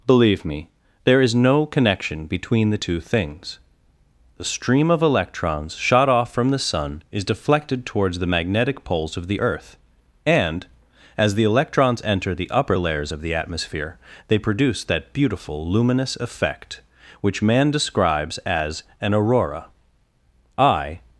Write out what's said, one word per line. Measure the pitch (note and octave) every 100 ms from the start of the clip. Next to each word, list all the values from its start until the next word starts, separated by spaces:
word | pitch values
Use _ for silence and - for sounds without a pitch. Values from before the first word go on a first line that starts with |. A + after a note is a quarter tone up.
| -
Believe | B2+ A2+ F#2+
me, | D#2+ D2+ - _ _ _
there | - C3
is | B2+
no | A#2+ B2 C#3+
connection | D3+ D3+ A2+ F#2+ - D#2
between | D#2 F2+ - A2+ G#2+
the |
two | G#2+ - G#2+
things. | - A#2 D#2 D2 - - _ _ _ _ _ _ _ _
The |
stream | - - - C3 D#3+
of | E3
electrons | D#3+ A#2+ F2 - E2+ D2+ D2+
shot | - - B2+ C#3
off | A#2+ A#2
from | - B2
the | C3+
sun | - D#2+ D2 D2+ _
is | G#2
deflected | F#2+ G#2+ - D3 - B2+
towards | B2 G#2+ F#2+ F2
the | F2+
magnetic | F2 E2+ G#2 B2+ B2+
poles | - F2 D#2+ -
of | F2
the | G2+
earth, | A#2 E2 - - _ _ _ _ D3
and | E3 E2+ E2 - _ _ _ - -
as | G#2+
the | G2+
electrons | A2 A2+ C#3+ - C3 A#2+
enter | - F#2+ G2 F2
the | F2
upper | A#2+ C#3 F#2
layers | F2 D2+ D2
of | D#2
the | E2
atmosphere | D#2+ D#2 E2 - D#2+ D2+ - - - -
they | G#2+
produce | A2+ G2+ D#3 -
that | - E2+ -
beautiful | - C#3+ F2+ - D2+ E2
luminous | G#2 A#2+ B2+ C3 -
effect | A#2+ - D#2 C2 - - _ _ - -
which | G2+ -
man | G#2+ B2 D3
describes | D3 - - F2 D2+ D#2 -
as | F#2+ E2+ D#2 F2 - _
an | G#2
Aurora. | G#2+ G#2+ B2 D#2+ D2 - _ _ _ _ _ _ _ _ -
I | C#3 F2 C#2+ E2+ -